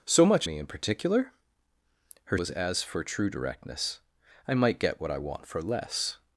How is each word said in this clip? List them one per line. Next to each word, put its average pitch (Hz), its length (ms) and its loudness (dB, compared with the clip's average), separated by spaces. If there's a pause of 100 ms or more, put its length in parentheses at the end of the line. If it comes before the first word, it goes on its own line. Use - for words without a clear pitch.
"So - 200 8
much 202 220 4
me 78 160 -6
in 76 80 -8
particular?" 196 640 -2 (920)
Her 98 120 0
was 87 160 -2
as 90 320 -2
for 82 220 -6
true 101 240 -2
directness. - 720 -6 (480)
"I 135 40 0
might 123 260 4
get - 200 0
what 78 120 -4
I 71 60 -2
want 71 300 -8
for 82 140 -4
less." - 560 -4 (180)